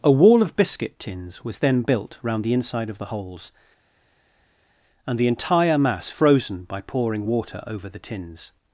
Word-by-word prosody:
A 150 - +5
wall 205 - +9
of 220 - 0
biscuit 200 -3 0
tins 90 -2 -11
was 115 - -8
then 130 -4 +2
built 115 -4 -2
round 110 -2 -2
the 115 +2 0
inside 120 -2 -2
of 105 - -10
the 100 +2 -10
holes, 95 -4 -9 1.6
and 120 - -2
the 120 +1 +2
entire 165 +6 +3
mass 135 -4 0
frozen 130 -12 +3
by 100 +2 -8
pouring 110 -1 -3
water 115 -1 -3
over 105 -3 -9
the 105 - -14
tins. 85 -6 -11
115 Hz, 170 wpm, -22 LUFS, 100-135 Hz, 1.6 s, wall